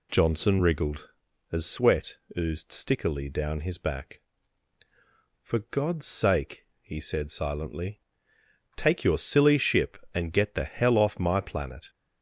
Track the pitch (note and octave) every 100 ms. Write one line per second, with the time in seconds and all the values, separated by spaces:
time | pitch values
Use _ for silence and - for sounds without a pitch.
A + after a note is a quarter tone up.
0 | _ - E2 D#2+ G#2 F#2+ F2 D#2 D2+ D2
1 | - _ _ _ _ E2+ - - A#2+ E2
2 | - - _ - E2 D#2 - - - C3+
3 | F2+ C#2+ C#2+ D2+ D2+ D#2 E2+ E2+ D#2 C2+
4 | - - _ _ _ _ _ _ _ _
5 | _ _ _ _ - A2+ - C#3 D3+ E3+
6 | - - G#2+ F2 C#2+ - _ _ _ D#2
7 | - D#2+ D2 - D2 D2 D2 D#2 F2+ G2+
8 | _ _ _ _ _ _ _ - D#3 F3+
9 | F#2+ D#2 - C#3+ D3 D3 - F#2+ C#2 -
10 | - F2+ E2+ F2+ G#2 - C#2 - A#2+ A2+
11 | G#2 - F2 F#2+ - D#2 C2+ B1+ - _
12 | _ _